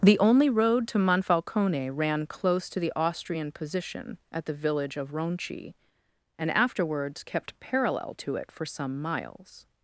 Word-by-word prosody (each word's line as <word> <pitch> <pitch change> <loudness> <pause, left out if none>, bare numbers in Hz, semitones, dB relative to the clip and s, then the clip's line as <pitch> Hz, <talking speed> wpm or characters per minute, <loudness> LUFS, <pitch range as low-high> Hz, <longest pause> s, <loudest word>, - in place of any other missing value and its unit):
The 205 +1 +10
only 250 +8 +7
road 230 0 +4
to 220 - 0
Monfalcone 180 -5 +2
ran 155 0 0
close 180 +2 0
to - - -3
the 170 -2 -1
Austrian 160 -1 -2
position 185 +9 -6
at 165 -1 -6
the 155 - -2
village 145 -1 -2
of 140 0 -5
Ronchi, 165 +3 -5 0.6
and 160 0 -1
afterwards 155 - +1
kept - - -6
parallel 260 0 -1
to - - -4
it - - -8
for 160 - -8
some 140 -2 -5
miles. 165 +1 -7
165 Hz, 155 wpm, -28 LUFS, 150-195 Hz, 0.6 s, The